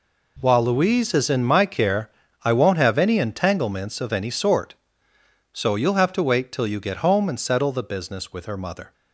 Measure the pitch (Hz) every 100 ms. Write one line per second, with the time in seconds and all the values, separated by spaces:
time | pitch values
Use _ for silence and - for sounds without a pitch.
0 | _ _ _ - 131 123 120 123 185 247
1 | 226 151 123 131 123 165 202 - 104 98
2 | 110 _ _ _ 117 117 165 170 127 110
3 | 196 226 117 - 185 202 113 98 101 -
4 | 123 104 110 - 202 147 - - _ _
5 | _ _ _ _ _ - 113 104 151 196
6 | 185 190 147 123 131 - 110 104 95 92
7 | 170 202 202 120 - 127 143 127 - 98
8 | 87 95 - 90 95 98 90 82 - _
9 | _